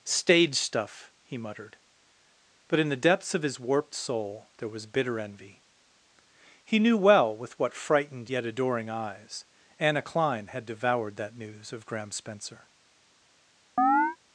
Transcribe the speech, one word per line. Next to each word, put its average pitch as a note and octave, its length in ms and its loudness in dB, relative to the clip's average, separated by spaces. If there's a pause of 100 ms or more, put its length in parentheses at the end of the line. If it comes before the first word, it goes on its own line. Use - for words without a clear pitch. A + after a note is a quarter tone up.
"Stage E3+ 520 4
stuff!" - 560 -4 (120)
he C3+ 140 -12
muttered. G#2+ 400 -12 (880)
But D#3 120 2
in D#3 100 0
the C#3+ 60 0
depths E3 400 2
of E3 80 -2
his B2+ 160 -4
warped C3+ 340 0
soul A2 640 -6
there A#2 120 -10
was G#2+ 180 -12
bitter B2 320 -2
envy. G2+ 440 -14 (1000)
He A3 160 2
knew A#3 180 4
well F3+ 380 6
with A2+ 240 -12
what B2+ 140 0
frightened C#3+ 580 -2
yet B2 180 -2
adoring A#2 420 -2
eyes G#2+ 560 -10 (320)
Anna D3+ 260 0
Klein C3 460 -2
had B2+ 160 -10
devoured A2+ 520 -2
that A2 200 -8
news G#2+ 360 -14
of A2+ 120 -12
Graham G#2+ 280 -8
Spencer. - 560 -14 (1700)